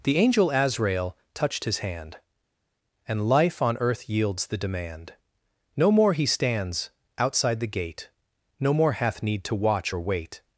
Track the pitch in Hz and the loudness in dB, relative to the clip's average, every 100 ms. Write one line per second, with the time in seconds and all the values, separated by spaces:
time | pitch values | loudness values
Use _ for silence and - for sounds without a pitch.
0 | - 147 240 233 175 135 139 117 104 92 | 0 4 4 4 4 2 0 0 0 0
1 | 90 - _ - 147 - 120 - 101 85 | -2 -8 _ -4 -2 -2 -4 -4 -6 -8
2 | 78 - _ _ _ _ _ _ _ _ | -12 -16 _ _ _ _ _ _ _ _
3 | - 110 107 135 170 - 123 117 120 117 | -6 -2 2 4 4 2 -2 0 -2 -2
4 | - 107 107 92 - 104 98 92 85 80 | -2 0 0 -2 -6 -4 -4 -4 -6 -10
5 | 82 - _ _ _ _ _ - 180 214 | -16 -20 _ _ _ _ _ 0 4 6
6 | 214 151 135 - 127 113 92 87 - _ | 4 2 0 0 0 0 -2 -6 -10 _
7 | _ - 127 - 123 113 113 104 85 - | _ -2 -2 0 0 -2 -4 -4 -6 -8
8 | - _ _ _ _ _ 139 151 160 113 | -18 _ _ _ _ _ 0 4 2 2
9 | 117 - 107 104 - 107 107 101 - 92 | -2 0 -2 -2 -2 0 2 2 -2 -4
10 | 87 92 80 - _ | -2 -2 -4 -16 _